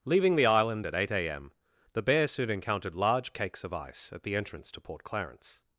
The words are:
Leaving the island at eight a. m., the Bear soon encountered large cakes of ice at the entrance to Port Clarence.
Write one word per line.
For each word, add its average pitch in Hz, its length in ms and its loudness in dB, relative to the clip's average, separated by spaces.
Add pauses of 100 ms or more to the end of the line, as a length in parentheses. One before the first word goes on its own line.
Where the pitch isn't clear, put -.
Leaving 185 320 4
the 139 120 6
island 110 400 4
at 76 100 -4
eight 101 160 0
a. 90 160 0
m., 71 240 -8 (400)
the 110 100 -2
Bear 147 240 4
soon 127 240 -2
encountered 98 460 -4
large 107 380 2
cakes - 320 -6
of 87 80 -6
ice 69 400 -8
at - 100 -14
the 101 100 -4
entrance 101 380 -6
to - 80 -16
Port - 240 -14
Clarence. - 560 -8 (180)